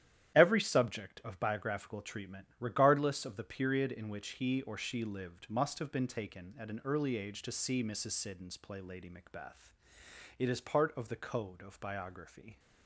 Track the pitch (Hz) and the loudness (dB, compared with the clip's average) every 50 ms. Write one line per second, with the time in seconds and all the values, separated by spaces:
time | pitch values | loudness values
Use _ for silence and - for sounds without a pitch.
0 | _ - - - - - - 147 175 175 220 208 - - - 131 123 110 - 107 | _ -20 -20 -20 -20 6 10 10 10 12 10 2 2 4 4 4 4 4 -2 -8
1 | 101 - - - - 120 95 - - 107 107 104 - 110 101 98 - - - 104 | -10 -12 -16 -12 -12 -12 -6 -2 0 0 0 0 -2 -2 -2 -2 -6 -8 -10 -10
2 | - - - 107 98 95 95 95 - _ _ _ 120 120 - - 135 143 147 143 | -8 -8 -8 -8 -8 -8 -12 -16 -16 _ _ _ -6 -2 6 8 10 10 10 8
3 | 147 147 139 - - 135 101 - 110 - - - 131 135 135 135 135 131 - - | 4 0 0 -2 -8 -8 -8 -10 -10 -10 -2 0 0 2 2 2 0 0 -2 -6
4 | 110 107 104 101 - - - - 131 127 127 131 - - 107 98 - - - 120 | -6 -6 -6 -6 -8 -10 -6 -2 0 0 0 0 -2 -4 -8 -6 -6 -4 -2 -2
5 | 113 107 101 98 95 87 87 87 - - 110 120 143 - - - 156 135 - 135 | -2 -2 -4 -6 -8 -10 -12 -16 -10 -2 2 2 2 2 0 -6 -8 -4 0 -2
6 | 127 120 - 117 107 98 - 95 87 92 104 - 110 107 107 117 - 135 147 151 | -2 0 -2 -4 -6 -6 -10 -14 -14 -14 -12 -10 -8 -8 -8 -6 -2 0 0 2
7 | 147 135 123 107 98 104 101 - - 127 113 - - - 131 127 120 107 107 - | 2 0 0 -2 -2 -6 -8 -8 -8 -6 -6 -4 -2 0 0 0 0 -2 -4 -4
8 | - 113 - - - 104 95 87 92 90 - - - - 101 98 92 90 90 92 | -6 -6 -6 -6 -6 -8 -8 -10 -10 -12 -12 -14 -12 -10 -10 -10 -8 -10 -12 -12
9 | 87 87 87 87 - - - 87 73 - - - - - - _ _ - - - | -12 -12 -14 -16 -18 -14 -12 -12 -12 -12 -14 -18 -20 -20 -20 _ _ -20 -20 -20
10 | - - - - - - - - 135 123 127 120 - - - 147 156 156 - - | -20 -20 -20 -20 -20 -20 -4 -2 0 0 0 -2 -4 2 4 4 4 4 0 -8
11 | 117 - 113 - - - - 120 107 95 90 87 95 98 - - - 101 101 98 | -6 -6 -8 -10 -8 -4 -4 -4 -4 -4 -10 -14 -16 -18 -12 -10 -8 -6 -4 -6
12 | 90 92 90 90 82 - - - - 110 98 - _ _ _ _ - | -6 -8 -12 -14 -18 -18 -18 -20 -18 -18 -20 -20 _ _ _ _ -20